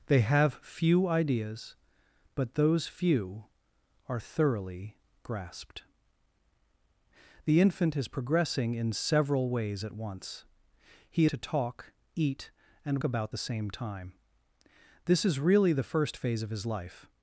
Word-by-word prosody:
They 140 -4 +6
have 145 +4 +4
few 175 +3 +3
ideas, 125 -10 -1 0.6
but 130 -3 -3
those 155 +1 +3
few 110 - -1 0.6
are 125 -2 -3
thoroughly 105 - -2 0.3
grasped. 95 - -9 1.6
The 155 +3 +6
infant 180 -5 +3
is 135 -6 -2
progressing 135 -3 0
in 115 -1 -2
several 140 +1 +2
ways 105 -5 -3
at 110 - -7
once; 105 -4 -9 0.6
he 165 - +3
to 155 -2 +1
talk, 125 -4 -4 0.2
eat, 145 -5 -2 0.3
and 140 -2 -1
about 110 -3 -2
the - - -8
same 110 -4 -4
time. 95 -5 -9 0.9
This 180 +3 +4
is 155 -9 +2
really 185 +2 +6
the 135 -3 0
first 155 +3 -1
phase 115 -3 -2
of 110 - -7
his 110 -2 -5
life. 100 -6 -7
130 Hz, 130 wpm, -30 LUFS, 110-155 Hz, 1.6 s, They